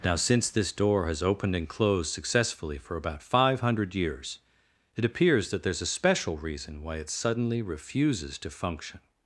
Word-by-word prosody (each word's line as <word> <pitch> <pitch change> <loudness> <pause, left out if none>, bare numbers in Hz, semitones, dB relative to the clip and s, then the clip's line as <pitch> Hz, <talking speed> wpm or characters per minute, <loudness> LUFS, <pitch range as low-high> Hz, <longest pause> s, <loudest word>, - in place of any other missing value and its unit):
Now, 90 -2 +2
since 115 +9 +4
this 100 -6 0
door 100 -1 +2
has 80 -3 -3
opened 95 +1 +1
and 80 -3 -4
closed 95 -8 +1
successfully 110 - 0
for 85 +4 -8
about 80 -1 -6
five 130 +1 +4
hundred 115 -6 0
years, 90 -5 -4 0.6
it 115 - 0
appears 175 +8 +3
that - - -3
there's - - -1
a - - -4
special 180 - +2
reason 75 -1 -9
why 80 +1 -7
it 75 0 -9
suddenly 115 +4 0
refuses 85 - -2
to - - -8
function. - - -7
95 Hz, 175 wpm, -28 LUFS, 80-115 Hz, 0.6 s, since